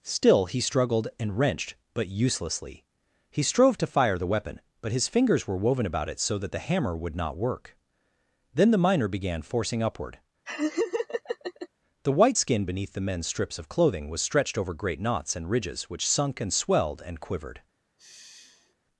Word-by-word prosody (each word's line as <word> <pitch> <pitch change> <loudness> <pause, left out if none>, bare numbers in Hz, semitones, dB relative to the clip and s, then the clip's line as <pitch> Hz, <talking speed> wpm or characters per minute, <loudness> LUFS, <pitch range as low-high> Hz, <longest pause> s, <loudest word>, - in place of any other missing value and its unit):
Still 95 - +5
he 125 +8 -3
struggled 120 -3 +1
and 105 -4 -4
wrenched, 145 +2 0 0.2
but - - -2
uselessly. 100 -5 -2 0.4
He 150 - -2
strove 250 - +6
to 165 - -1
fire 125 -11 +3
the 90 - -4
weapon, 105 +4 -3 0.2
but 115 - -5
his 125 -1 +2
fingers 235 -2 +3
were 95 -2 -3
woven 120 +4 +1
about 95 - -3
it - - -9
so 105 - 0
that 100 -1 -7
the - - -4
hammer 165 - -1
would 85 0 -7
not 80 -5 -4
work. - - -5 0.8
Then 195 +8 +6
the 215 - +5
miner 180 - +4
began 95 -5 -4
forcing 115 +6 -2
upward. 110 - -5 1.8
The 140 - +2
white 220 - +6
skin 120 - +2
beneath 95 +2 -6
the 100 - -6
men's 90 -4 -3
strips - - -3
of - - -13
clothing 75 -1 +2
was 80 0 -3
stretched - - +1
over - - -2
great - - -4
knots - - -1
and 85 -1 -8
ridges 120 0 -2
which - - -3
sunk 140 -3 +1
and 95 - -3
swelled - - +2
and 85 -1 -11
quivered. - - -9
110 Hz, 175 wpm, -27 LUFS, 90-135 Hz, 1.8 s, strove